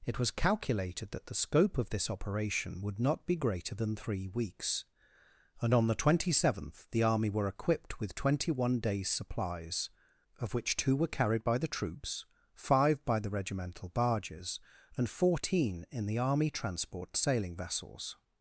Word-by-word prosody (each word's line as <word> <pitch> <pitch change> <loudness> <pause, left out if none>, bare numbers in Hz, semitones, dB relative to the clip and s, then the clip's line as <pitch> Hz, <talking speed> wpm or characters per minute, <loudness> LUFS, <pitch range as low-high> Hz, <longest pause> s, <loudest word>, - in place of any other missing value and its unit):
It 120 - -5
was 125 -3 +4
calculated 125 - -1
that - - -10
the - - -5
scope 170 +3 +5
of 120 -5 -2
this 105 -4 +4
operation 100 -2 -3
would 100 +1 -6
not 135 +6 0
be 175 - +2
greater 115 - -2
than 110 0 -3
three 100 -3 -5
weeks, 110 -1 0 0.8
and 120 +1 +1
on 115 -2 +5
the 115 - +2
twenty 165 - +4
seventh - - +1
the 115 - +2
army 110 -1 +2
were 105 -1 -1
equipped 150 - -3
with 100 -6 -6
twenty 140 +3 +1
one 125 -4 +1
days' 100 -4 0
supplies, 85 -1 +1 0.5
of 115 - -6
which 120 - 0
two 135 -1 +3
were 165 +4 +1
carried 110 -6 0
by 115 0 +2
the 160 - -2
troops, 150 - -4 0.3
five 140 +1 +3
by 115 -2 +2
the 105 -2 -6
regimental 95 -3 -6
barges, 95 -6 -1 0.4
and 120 -3 0
fourteen 165 - +1
in 115 -6 -5
the 110 +3 -2
army 140 +4 +2
transport 90 - -2
sailing 105 -11 +3
vessels. - - -3
115 Hz, 165 wpm, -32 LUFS, 100-135 Hz, 0.8 s, scope